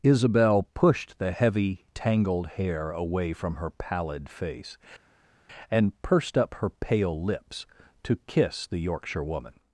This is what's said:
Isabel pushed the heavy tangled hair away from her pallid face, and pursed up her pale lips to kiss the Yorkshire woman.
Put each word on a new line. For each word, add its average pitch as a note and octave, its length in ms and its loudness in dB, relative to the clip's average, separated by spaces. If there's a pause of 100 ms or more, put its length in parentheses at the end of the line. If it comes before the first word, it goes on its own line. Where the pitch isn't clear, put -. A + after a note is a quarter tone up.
Isabel A2+ 680 4
pushed - 460 2
the F#2 120 -2
heavy G2 540 0 (120)
tangled F#2+ 540 0
hair D#2+ 420 -4
away E2+ 420 -2
from E2+ 220 -4
her D#2 160 -6
pallid D2+ 580 -6
face, - 480 -10 (920)
and A2 320 2
pursed - 340 0
up - 200 0
her G2 140 -4
pale F2 540 0
lips - 440 -6 (340)
to A#2 140 0 (100)
kiss - 400 -2
the F2+ 140 -6
Yorkshire E2+ 440 -6
woman. D2+ 300 -8 (200)